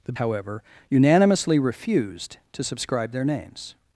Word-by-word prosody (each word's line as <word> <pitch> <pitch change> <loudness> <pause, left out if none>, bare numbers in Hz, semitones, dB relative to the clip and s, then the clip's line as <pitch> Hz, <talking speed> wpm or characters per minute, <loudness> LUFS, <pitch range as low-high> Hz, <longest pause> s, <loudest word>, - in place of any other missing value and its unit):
The 125 - -8
However 105 -3 -5 0.3
unanimously 160 +3 +5
refused 120 - -3 0.2
to - - -7
subscribe 115 -3 -4
their 130 +1 -5
names. 145 -3 -6
130 Hz, 120 wpm, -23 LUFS, 110-150 Hz, 0.3 s, unanimously